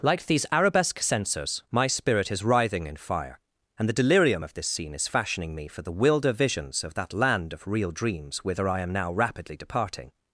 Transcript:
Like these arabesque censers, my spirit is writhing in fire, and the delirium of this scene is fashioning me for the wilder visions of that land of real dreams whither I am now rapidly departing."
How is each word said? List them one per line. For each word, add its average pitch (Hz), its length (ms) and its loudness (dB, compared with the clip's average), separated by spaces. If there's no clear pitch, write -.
Like 165 220 2
these 151 260 2
arabesque 180 480 4
censers, - 680 -2
my 123 160 4
spirit 110 460 2
is 98 120 -4
writhing 107 440 2
in 73 100 -8
fire, 73 420 -6
and 110 100 2
the 110 60 0
delirium 131 500 4
of 78 120 -10
this - 140 -6
scene 76 260 -6
is - 140 -4
fashioning 92 460 -2
me 76 140 -8
for - 140 -12
the 85 100 -8
wilder 135 400 4
visions 104 540 -2
of 80 80 -10
that 92 180 -6
land 98 400 0
of 80 160 -12
real 98 240 0
dreams 80 460 -4
whither 95 300 -2
I 92 120 0
am 90 140 -4
now 90 180 -2
rapidly 90 460 -2
departing." - 540 -6